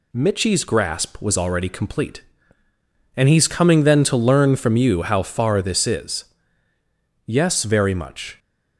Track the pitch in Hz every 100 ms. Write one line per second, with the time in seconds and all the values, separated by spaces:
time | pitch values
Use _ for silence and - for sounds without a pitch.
0 | _ 120 160 - 226 190 - 110 92 82
1 | - - 104 92 90 90 90 - 101 -
2 | 135 - _ _ _ _ _ _ _ _
3 | _ - 135 160 - - 175 160 147 147
4 | 143 131 117 139 139 135 120 113 127 87
5 | 82 101 90 - 113 104 92 87 123 92
6 | - - - _ _ _ _ _ _ _
7 | _ _ - 117 175 - 107 107 98 92
8 | 69 - - - _ _ _